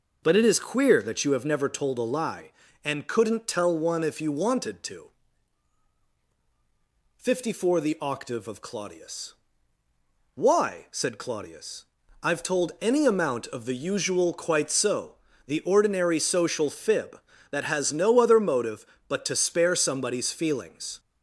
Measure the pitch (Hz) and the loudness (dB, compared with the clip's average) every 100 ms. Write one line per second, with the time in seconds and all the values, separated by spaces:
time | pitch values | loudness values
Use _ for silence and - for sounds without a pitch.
0 | _ _ 156 185 226 170 - 240 277 147 | _ _ 2 6 6 2 -2 2 4 4
1 | 104 104 143 131 139 147 135 - 143 123 | 4 -4 0 0 0 -2 -2 -2 -4 -2
2 | 117 143 151 92 - _ - _ 147 147 | -4 -4 -4 -8 -16 _ -20 _ -6 -6
3 | - - 226 226 - 175 175 160 165 165 | -2 2 2 0 -2 0 0 2 0 0
4 | 160 - 156 143 208 254 - 92 - 90 | -2 -2 -4 -2 0 -2 -4 -10 -14 -14
5 | 71 _ _ _ _ _ _ _ _ _ | -20 _ _ _ _ _ _ _ _ _
6 | _ _ _ _ _ _ _ _ _ _ | _ _ _ _ _ _ _ _ _ _
7 | _ _ - 247 233 190 180 175 151 - | _ _ -2 0 -2 -2 2 2 0 -2
8 | 143 135 - 120 113 101 - 113 101 80 | -4 -6 -6 -8 -8 -14 -12 -10 -10 -16
9 | - - - _ _ _ _ _ _ _ | -16 -14 -14 _ _ _ _ _ _ _
10 | _ _ _ - 208 330 127 87 - - | _ _ _ 2 4 4 0 -6 -14 -6
11 | 139 113 - 107 90 80 - - _ _ | -6 -4 -8 -8 -10 -16 -16 -18 _ _
12 | _ - 151 170 - 185 165 - 202 285 | _ -6 -4 -2 -2 -2 -2 -2 0 2
13 | 285 190 160 120 - 135 113 127 165 202 | 2 2 0 -2 -8 -10 -6 -6 -4 -2
14 | 170 180 175 160 - 156 151 - 208 143 | 0 2 0 -2 0 0 0 0 0 -2
15 | 87 _ _ _ - 151 175 202 208 190 | -6 _ _ _ -6 -4 4 4 4 2
16 | 175 160 - 180 165 - 147 - - 196 | 0 0 0 2 0 0 -2 -2 0 0
17 | 95 - _ - _ 143 - 151 139 151 | -2 -16 _ -20 _ -6 -2 -2 -2 2
18 | 202 247 233 226 196 131 113 107 - _ | 4 6 8 6 6 0 0 -8 -16 _
19 | _ 139 - 131 - 170 170 175 - 135 | _ -4 -2 -2 0 2 2 2 0 0
20 | 127 123 - - 160 135 87 - - - | -4 -4 -4 -2 -2 -2 -6 -14 -14 -14
21 | _ _ | _ _